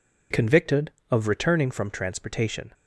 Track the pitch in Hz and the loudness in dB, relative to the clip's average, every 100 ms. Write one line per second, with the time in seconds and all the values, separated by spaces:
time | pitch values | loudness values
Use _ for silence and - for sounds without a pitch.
0 | _ _ _ - 113 156 - 143 151 _ | _ _ _ 0 4 4 4 -2 -2 _
1 | _ 117 107 101 165 170 131 - 101 - | _ 0 0 0 0 0 0 -4 -8 -6
2 | 92 - 110 - 113 - - _ | -8 -8 -8 -4 -4 -4 -12 _